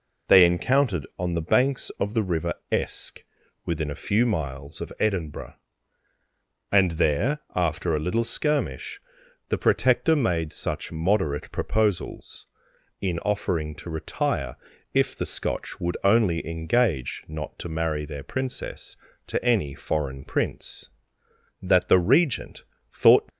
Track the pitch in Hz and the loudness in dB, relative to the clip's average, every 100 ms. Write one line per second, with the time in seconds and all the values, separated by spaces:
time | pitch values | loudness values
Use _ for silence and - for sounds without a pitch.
0 | _ _ - 95 87 87 - 135 117 90 | _ _ 6 8 8 4 2 2 2 -2
1 | - - 90 85 80 110 135 135 - - | -4 -6 -2 -2 2 2 2 -2 -6 -4
2 | 101 113 95 82 85 - _ - 69 - | -2 0 0 -2 -2 -6 _ -2 -2 -4
3 | - - _ _ _ _ - 78 76 71 | -6 -10 _ _ _ _ -4 -2 -2 -4
4 | - 104 120 90 69 67 71 - 78 - | -2 0 2 0 -2 -8 -10 -8 -10 -2
5 | 107 95 78 73 58 - _ _ _ _ | -2 -2 -4 -8 -10 -14 _ _ _ _
6 | _ _ _ _ _ _ _ 101 90 82 | _ _ _ _ _ _ _ 2 2 2
7 | 80 71 113 147 _ 90 85 - 90 78 | 2 2 0 -2 _ -2 -2 0 -2 0
8 | 82 110 117 - 147 151 82 65 - - | 0 0 0 0 0 0 -2 -8 -10 -12
9 | _ _ _ _ _ 101 117 101 131 123 | _ _ _ _ _ 0 2 2 2 2
10 | - 156 110 85 80 - - 76 - 80 | 2 2 2 0 0 0 0 -2 -6 -2
11 | 85 104 80 71 - - - 113 107 90 | 2 2 2 -4 -4 -6 0 4 4 2
12 | 60 53 - - - _ _ _ _ _ | -8 -10 -12 -12 -14 _ _ _ _ _
13 | 95 85 101 101 - 85 76 73 87 80 | -2 -2 -2 -2 0 -2 -2 -6 -6 -6
14 | - - 147 95 64 65 - _ _ - | -6 -2 0 0 -4 -10 -20 _ _ 0
15 | - - 87 - 80 62 - - 87 87 | 0 -2 -2 0 0 -4 -6 -4 -4 0
16 | 98 113 101 82 - 82 80 120 117 69 | 2 4 2 0 -4 -6 0 2 2 0
17 | 64 - - 78 76 - 85 80 82 76 | -6 -12 -8 -6 -6 -6 -6 -2 -2 -2
18 | 76 71 67 131 131 - 55 - - - | -4 -8 -6 -4 -4 -4 -6 -8 -10 -12
19 | - _ - 104 123 113 71 69 - 78 | -20 _ -6 -2 2 0 0 -8 -2 0
20 | 69 67 67 - 78 - - - - _ | 0 -6 -4 -2 -2 -4 -6 -6 -8 _
21 | _ _ _ _ _ _ 90 92 - 92 | _ _ _ _ _ _ 2 2 4 2
22 | 87 156 165 - 53 - _ _ _ - | 6 2 2 -4 -10 -14 _ _ _ 4
23 | - 123 - | 6 6 4